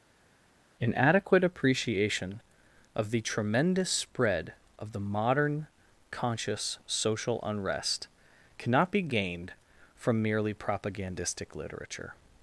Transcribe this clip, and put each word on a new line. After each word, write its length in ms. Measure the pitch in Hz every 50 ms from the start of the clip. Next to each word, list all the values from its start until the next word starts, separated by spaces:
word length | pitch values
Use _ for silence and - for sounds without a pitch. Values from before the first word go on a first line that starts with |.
| _ _ _ _ _ _ _ _ _ _ _ _ _ _ _ _
An 140 | 117 117 -
adequate 480 | - 123 143 170 196 - - 196 185
appreciation 960 | 185 175 - - - 131 131 - - 127 110 92 104 104 - - 98 92 98 117 _ _ _ _ _ _ _ - - _ _
of 160 | - 110 104
the 100 | 117 117
tremendous 680 | 113 - - - 107 104 107 123 151 180 185 185 185 -
spread 640 | - - - _ _ - 127 107 92 80 80 - - _ _ _ _ -
of 140 | 107 107
the 80 | - 101
modern, 640 | 101 101 101 107 110 120 131 143 147 147 147 151 151 - _ _ _ _ _ _ _ _
conscious 640 | - - - 120 117 107 - - 107 - - - - - -
social 540 | - - - - 110 110 107 - 123 117 -
unrest 640 | - - 107 104 95 90 73 67 - - - - - - _ _ _ - - - - - - -
cannot 340 | - 120 117 139 180 -
be 100 | - 208
gained 520 | 180 147 120 107 98 90 87 87 87 90 - _ _ _ - - - - _
from 260 | - - 127 117 110
merely 320 | 110 107 107 110 107 107 104
propagandistic 1000 | - - - 101 98 - 107 92 101 95 92 90 87 87 - - - 85 - -
literature. 580 | 78 73 85 85 - - - - - - - - - _ _ _ -